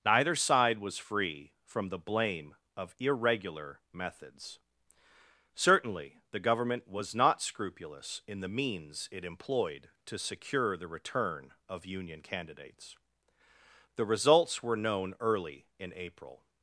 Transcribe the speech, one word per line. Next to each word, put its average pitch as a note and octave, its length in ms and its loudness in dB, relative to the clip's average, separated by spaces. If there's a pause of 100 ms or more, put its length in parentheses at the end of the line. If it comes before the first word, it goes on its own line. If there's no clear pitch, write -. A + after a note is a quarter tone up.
Neither C3+ 320 6
side B2 440 6
was G2+ 180 -6
free E2 560 -4 (100)
from G2+ 260 -4
the F#2 100 -4
blame F#2 560 -2 (200)
of F#2 240 -8
irregular A2 800 -2 (120)
methods. D2+ 640 -10 (960)
Certainly G2+ 640 2 (140)
the G#2+ 80 -4
government A#2 480 0
was G2 260 -6
not B2+ 280 4
scrupulous E2 840 -8
in G2+ 120 -8
the F#2 80 -4
means F#2+ 640 -6
it F#2 140 -10
employed F2 640 -2 (180)
to G#2+ 100 -8
secure G#2 580 -2
the E2+ 120 -10
return D#2+ 640 -4 (180)
of F#2 160 -8
Union F#2 360 -8
candidates. D#2 800 -12 (1000)
The A#2+ 80 0
results C#3+ 580 6
were A#2 140 0
known G2 420 0
early F#2 480 -2 (120)
in F2+ 140 -10
April. D#2+ 520 -12 (180)